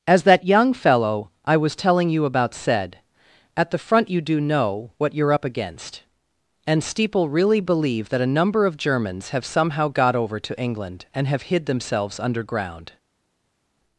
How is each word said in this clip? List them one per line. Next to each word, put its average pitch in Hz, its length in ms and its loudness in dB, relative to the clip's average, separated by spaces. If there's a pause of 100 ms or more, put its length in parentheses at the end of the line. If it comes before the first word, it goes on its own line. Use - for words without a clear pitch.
As 175 160 6
that 185 240 6
young 226 260 4
fellow 113 560 2 (160)
I 156 120 4
was 151 180 0
telling 175 340 2
you 156 160 0
about 127 300 0
said, 101 420 -2 (560)
'At 165 160 -2
the 170 80 -4
front 226 300 2
you 180 140 -2
do 151 180 0
know 120 560 -2
what 147 180 -2
you're 147 200 2
up 147 120 0
against.'" 107 600 -8 (640)
"And 156 160 2
steeple 202 460 -2
really 202 300 2
believe 151 500 0
that 127 120 -2
a 131 140 0
number 196 320 2
of 156 100 -4
Germans 107 520 -2
have 131 160 -4
somehow 156 420 0
got 127 260 2
over 110 240 -2
to - 240 -8
England 104 440 -6 (100)
and 139 100 -2
have 139 240 -4
hid 175 160 -2
themselves 113 540 -4
underground?" 104 720 -6 (1080)